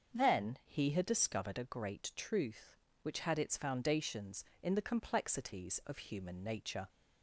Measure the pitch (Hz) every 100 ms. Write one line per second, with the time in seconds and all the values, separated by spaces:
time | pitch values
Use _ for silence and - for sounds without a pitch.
0 | _ 240 262 139 104 127 _ - 143 156
1 | 185 233 - 104 98 110 123 123 104 101
2 | - - - 214 123 - - - _ _
3 | 160 - 170 156 - - 143 127 127 156
4 | - 113 98 101 - - 175 196 - 233
5 | - 226 - - - 95 85 - - 143
6 | - 101 92 90 101 113 - - 95 _
7 | _ _